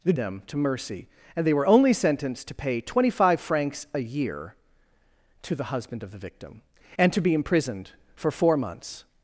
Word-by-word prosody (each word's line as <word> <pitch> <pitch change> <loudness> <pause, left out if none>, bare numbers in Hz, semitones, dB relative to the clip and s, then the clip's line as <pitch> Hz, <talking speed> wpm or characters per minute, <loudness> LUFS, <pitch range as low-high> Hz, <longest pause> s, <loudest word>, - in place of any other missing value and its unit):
The 185 - +3
them 95 -6 -6
to - - -12
mercy, 140 -4 -4 0.3
and 165 -1 -2
they 155 - +4
were 140 -1 +1
only 245 +6 +8
sentenced 135 - -1
to - - -10
pay 130 -4 -3
twenty 250 - +1
five 185 -6 +4
francs 145 -2 -3
a 145 - -1
year 125 - -6 0.9
to - - -5
the - - -5
husband 115 -2 -7
of 100 -2 -12
the 105 - -15
victim, - - -16 0.4
and 180 0 +5
to 205 - +1
be 175 -2 +2
imprisoned 145 - -1 0.2
for 155 - -2
four 165 -1 +3
months. 125 -6 -8
145 Hz, 190 wpm, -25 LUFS, 125-170 Hz, 0.9 s, only